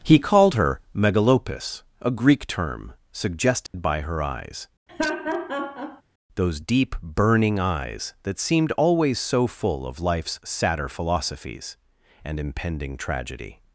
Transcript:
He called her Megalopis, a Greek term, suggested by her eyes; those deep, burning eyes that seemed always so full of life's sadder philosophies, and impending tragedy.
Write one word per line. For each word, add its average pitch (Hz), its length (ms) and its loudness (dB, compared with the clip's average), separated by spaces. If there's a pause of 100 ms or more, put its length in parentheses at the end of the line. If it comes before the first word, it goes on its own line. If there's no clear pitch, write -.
He 156 160 8
called 196 360 6
her 73 260 2 (120)
Megalopis, 104 880 2 (180)
a 123 100 0
Greek 131 380 4
term, 62 460 -6 (180)
suggested 104 720 -2
by 76 200 0
her 80 220 -4
eyes; 55 440 -8 (1700)
those 87 240 -2
deep, 123 440 -2
burning 107 560 2
eyes 71 560 -4 (100)
that 98 140 -4
seemed 160 340 2
always 156 460 2
so 123 300 0
full 73 400 -2
of 65 120 -10
life's 85 440 -2
sadder 80 440 -2
philosophies, 78 880 -4 (460)
and 76 140 -6
impending 73 600 -6
tragedy. 62 600 -8 (140)